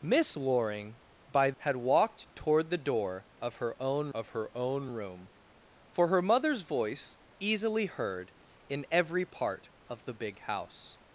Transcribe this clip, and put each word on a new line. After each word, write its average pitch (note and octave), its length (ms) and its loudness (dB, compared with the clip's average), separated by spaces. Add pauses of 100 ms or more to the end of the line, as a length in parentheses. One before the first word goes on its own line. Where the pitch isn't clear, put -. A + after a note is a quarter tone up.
Miss B3+ 320 2
Loring A2+ 600 0 (320)
by C#3 280 4
had C3+ 200 -2
walked C#3+ 580 2
toward D#3 340 2
the E3+ 80 0
door G#2+ 480 -2 (160)
of A#2+ 140 -6
her A#2 260 -4
own C#3+ 320 0
of A2+ 140 -6
her A2 280 -4
own C3 300 -2
room, G2+ 440 -8 (560)
for F3 220 2
her F3+ 120 6
mother's A#3+ 420 2
voice B2+ 560 -2 (200)
easily G#3+ 460 0
heard F#2+ 480 -4 (340)
in C#3+ 240 -4
every F3 340 2
part - 440 -4 (180)
of A#2+ 160 -10
the B2 100 -8
big G#2 280 -6
house. - 560 -8 (180)